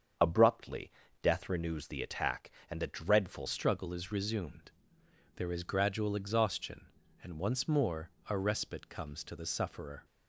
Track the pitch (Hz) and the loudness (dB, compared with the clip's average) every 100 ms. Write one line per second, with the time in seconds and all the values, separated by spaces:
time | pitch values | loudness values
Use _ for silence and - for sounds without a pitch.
0 | _ _ 85 95 113 - - 65 - - | _ _ 2 8 6 6 -10 -8 -8 -16
1 | - _ 85 82 - 87 82 78 - 69 | -20 _ 2 2 0 -2 0 -4 -6 -8
2 | 62 - 69 - - - - 82 80 - | -6 -2 -2 -2 -10 -20 -10 -4 -4 -4
3 | 82 104 95 - 69 - 139 98 87 87 | 6 6 6 -6 -6 -2 0 0 -2 -6
4 | 87 104 104 110 80 - - _ _ _ | -2 -2 0 -2 -4 -10 -20 _ _ _
5 | _ _ _ - 90 87 87 95 101 101 | _ _ _ -6 -4 -2 0 2 2 2
6 | 104 104 98 113 107 - - - - _ | -2 -2 0 2 2 0 -8 -10 -16 _
7 | _ - 92 80 98 127 - 151 107 80 | _ -14 -10 -2 0 0 2 2 4 0
8 | 80 _ - 101 98 107 - 80 - - | -6 _ -4 0 2 0 -4 -8 -8 -8
9 | 76 71 - 80 82 - 90 - 73 69 | -8 -8 -10 -8 -6 -2 -2 -4 -8 -10
10 | _ _ | _ _